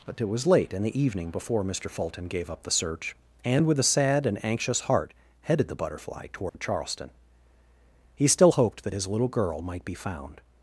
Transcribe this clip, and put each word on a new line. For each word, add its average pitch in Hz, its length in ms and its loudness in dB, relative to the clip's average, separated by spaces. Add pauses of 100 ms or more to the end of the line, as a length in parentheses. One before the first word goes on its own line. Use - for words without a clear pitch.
But - 140 -12
it 107 100 -2
was 117 180 -2
late 165 260 4
in 95 100 -2
the 113 160 -2
evening 98 300 0
before 101 340 -2
Mister 95 240 -4
Fulton 90 380 -6
gave 87 240 -6
up 80 140 -10
the - 80 -6
search, - 440 -2 (300)
and 135 220 4
with 156 100 2
a 131 140 2
sad 139 340 2
and 101 180 0
anxious 113 380 -2
heart 92 320 2 (300)
headed 151 240 2
the - 80 -8
Butterfly - 580 -8
toward - 260 -8
Charleston. 73 520 -6 (1040)
He 143 120 4
still 170 260 8
hoped - 340 0
that 98 80 -4
his 98 160 -4
little 110 180 0
girl 90 340 -2
might 87 240 -8
be 90 100 -6
found. 76 460 -10 (220)